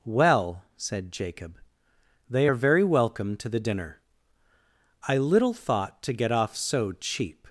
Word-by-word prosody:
"Well," 110 - +3
said 95 -3 -6
Jacob, 85 -2 -9 0.7
"they 135 +4 +3
are 140 - +4
very 145 +10 +5
welcome 115 - +1
to 110 +3 -8
the 115 +1 -2
dinner; 95 -8 -5 1.1
I 135 - +2
little 210 - +4
thought 95 - -4
to 135 - -3
get 115 -1 -1
off 110 -2 0
so 115 -10 -1
cheap." 95 +2 -6
115 Hz, 145 wpm, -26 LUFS, 95-140 Hz, 1.1 s, very